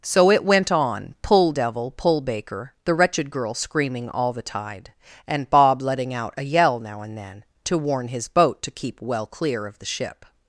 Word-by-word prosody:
So 185 0 +6
it - - +5
went 195 -1 +4
on, 155 -2 -1
pull 190 -6 +5
devil, 120 -3 -3
pull 165 -3 +1
baker, 110 -1 -8
the 170 - +2
wretched 170 -4 +2
girl 125 -6 -5
screaming 130 -4 -3
all 125 +1 -2
the 120 -1 -10
tide, 105 -3 -10 0.3
and 145 -4 -4
Bob 135 -2 +6
letting 130 -1 -3
out 115 -3 -6
a - - -5
yell 145 -3 +3
now 105 -1 -12
and 110 +1 -12
then 100 +1 -15 0.2
to 175 - +1
warn 140 -5 -3
his 120 -2 -7
boat 175 -2 +3
to - - -6
keep 130 -6 -10
well 115 -2 -4
clear 120 - -4
of 105 0 -14
the - - -18
ship. - - -6
130 Hz, 200 wpm, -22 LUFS, 115-155 Hz, 0.3 s, So